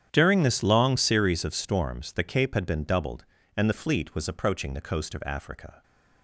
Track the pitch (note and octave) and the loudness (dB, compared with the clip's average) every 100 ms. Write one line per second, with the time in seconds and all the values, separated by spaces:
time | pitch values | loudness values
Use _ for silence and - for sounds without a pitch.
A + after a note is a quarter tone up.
0 | _ - E3+ G3 C3+ - G2 A2 C3 B2+ | _ 4 6 6 4 2 4 4 4 2
1 | - A2 G2 E2 D#2 - - G2 C#2 B1 | 2 2 2 0 -4 -6 -2 -2 0 -6
2 | - - - C3 C3+ A2 F2 D#2 - F#2 | -8 -8 -4 -2 0 -2 -2 -4 0 -2
3 | D2 B1 _ _ _ - A2 - D#3+ C#3+ | -2 -10 _ _ _ 0 0 0 0 -2
4 | F3+ - - - G#2+ F#2+ C#2+ C2+ - D#2+ | -2 -6 -6 -2 -2 -2 -6 -8 -4 -4
5 | - - C#2+ C#2+ - - - - _ _ | -4 -8 -6 -8 -10 -16 -16 -20 _ _
6 | _ _ | _ _